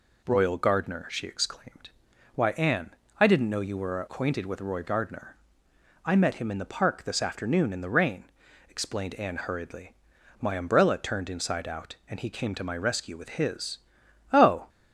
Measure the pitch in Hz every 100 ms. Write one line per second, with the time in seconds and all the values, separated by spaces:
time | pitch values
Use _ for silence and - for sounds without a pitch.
0 | _ _ - 98 92 90 107 98 92 85
1 | - - - - - - - - - _
2 | _ _ _ - 110 131 160 104 80 -
3 | _ - 208 175 113 104 98 95 95 92
4 | - - 131 135 95 92 98 90 87 107
5 | 110 - - - _ _ _ _ _ _
6 | - 190 170 - 113 98 95 - 185 -
7 | - - 92 - 110 175 139 92 90 135
8 | 165 92 - _ - - _ - - 107
9 | 95 - 101 87 - 87 85 87 90 _
10 | _ _ - _ 107 92 87 120 185 95
11 | - 104 90 87 - 85 85 80 - -
12 | - 104 113 - 117 92 90 87 107 120
13 | - 82 85 - 139 - - - _ _
14 | _ _ _ 277 175 87 - _ _